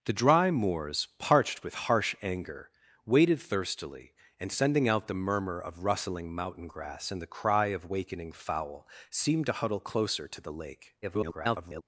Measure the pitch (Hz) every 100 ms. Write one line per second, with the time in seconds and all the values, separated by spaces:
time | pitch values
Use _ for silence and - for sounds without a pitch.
0 | - 101 123 165 185 151 104 82 76 76
1 | - _ - 147 123 - 85 - - 113
2 | - - 101 92 87 69 - _ _ _
3 | - 131 170 156 - 98 92 - 78 67
4 | 65 _ - _ 92 - 139 147 123 110
5 | - 95 95 101 95 87 87 82 95 101
6 | - 90 85 85 90 87 85 80 76 73
7 | - 95 85 - 110 104 104 95 85 95
8 | 92 87 82 78 - 78 73 71 - -
9 | - - - 160 139 - 113 104 - 113
10 | 107 - 71 - 85 78 78 67 - _
11 | 98 98 85 82 113 101 87 80